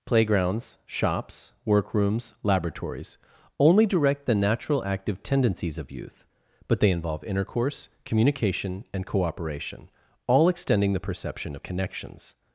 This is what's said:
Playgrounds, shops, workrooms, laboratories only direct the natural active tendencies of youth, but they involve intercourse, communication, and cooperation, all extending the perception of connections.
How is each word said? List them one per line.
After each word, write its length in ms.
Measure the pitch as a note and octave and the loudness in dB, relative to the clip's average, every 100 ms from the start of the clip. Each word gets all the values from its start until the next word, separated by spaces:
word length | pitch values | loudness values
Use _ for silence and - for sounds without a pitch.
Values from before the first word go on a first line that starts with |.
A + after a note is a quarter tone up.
Playgrounds, 720 | - A#2 G#2+ G#2 F2+ G#2+ - - | 2 2 4 2 2 -2 -6 -16
shops, 680 | _ - G2 F2 - - - _ | _ -2 0 -2 -6 -14 -16 _
workrooms, 720 | - G#2 G2 A2 G2+ A2+ - _ | 2 2 2 0 2 0 -4 _
laboratories 720 | G2+ F#2+ E2 - D#2+ C2 D#2 - _ _ _ - | 0 2 0 -6 -8 -8 -12 -16 _ _ _ 2
only 260 | D3 G3 | 4 6
direct 400 | A3 F3+ C#3+ C#3 | 4 4 2 0
the 100 | - | 0
natural 480 | G#2+ G2+ A2+ - C#3+ | 2 2 0 0 -2
active 380 | G2 F#2+ - F#2+ | 0 -2 -2 -6
tendencies 560 | - C#3 B2 F2+ F2 D2+ | -2 2 2 0 -4 -4
of 140 | C#2 | -8
youth, 340 | C2 G1+ _ _ _ _ _ - | -10 -12 _ _ _ _ _ -2
but 120 | A2+ | 2
they 120 | G2+ | 4
involve 320 | E2+ D#2+ D#2 | 2 0 -4
intercourse, 640 | - G2 F#2+ A#2+ B2+ - - _ | -2 -2 -2 -2 -2 -4 -16 _
communication, 800 | - A2 B2 C#3+ G#2+ - F#2+ F#2 - | -2 2 4 2 -2 0 -6 -8 -6
and 120 | F#2+ | -6
cooperation, 840 | F#2 G2 F2 - D#2+ D2 - - - _ _ _ - | -2 0 0 -2 -6 -6 -10 -14 -18 _ _ _ 0
all 200 | C3 E3+ | 4 4
extending 460 | F3 - G#2 G2+ | 0 0 2 2
the 60 | G2 | 0
perception 580 | - F2 - - D#2+ | -4 -6 -8 -8 -10
of 80 | D2 | -10
connections. 760 | - F2+ F#2 - - - - - _ | -6 -4 -4 -6 -14 -14 -18 -20 _